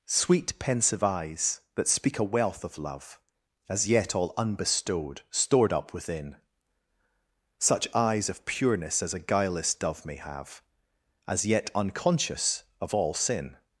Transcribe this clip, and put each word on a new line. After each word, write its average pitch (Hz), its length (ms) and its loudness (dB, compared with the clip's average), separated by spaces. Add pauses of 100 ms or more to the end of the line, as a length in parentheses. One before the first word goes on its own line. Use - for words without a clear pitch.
Sweet, - 540 2
pensive 113 440 2
eyes, 85 580 -2 (140)
that - 120 0
speak - 320 0
a 113 40 2
wealth 104 400 0
of - 140 -10
love 71 420 -10 (500)
As 101 180 0
yet 110 260 4
all 90 240 0
unbestowed 92 920 -2
stored 120 420 4
up 78 220 -2
within; 80 440 -8 (1200)
Such - 340 2
eyes 113 340 2
of - 180 -6
pureness 101 580 0
as 85 100 -4
a 90 60 -6
guileless 92 560 0
dove - 280 -4
May 73 120 -8
have, 71 480 -12 (640)
as 98 180 -2
yet 107 300 2
unconscious - 880 0 (180)
of 95 140 -2
all 85 180 0
sin. 71 440 -4 (240)